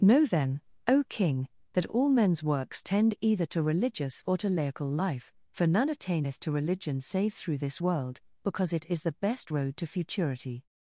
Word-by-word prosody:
Know 255 +11 +8
then, 145 - 0 0.3
O 270 +4 +6
King, 135 -10 0 0.3
that 180 -2 +2
all 260 +5 +2
men's 200 - +4
works 145 -3 0
tend 210 +3 +3
either 215 -5 +2
to 165 - -1
religious 155 - 0
or 185 0 +2
to 205 - -2
laical 145 -6 -1
life, 145 -4 -2 0.2
for 175 - +1
none 210 - +4
attaineth 165 - -2
to 155 - -3
religion 150 -2 -1
save 195 +9 +1
through 155 -5 -3
this 140 +4 -3
world, 145 -8 -1 0.2
because 185 -3 0
it 160 -1 -2
is 170 -3 +1
the 165 -3 -3
best 220 -3 -1
road 140 -3 -2
to 170 - -3
futurity. 140 - -3
170 Hz, 185 wpm, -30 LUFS, 145-200 Hz, 0.3 s, Know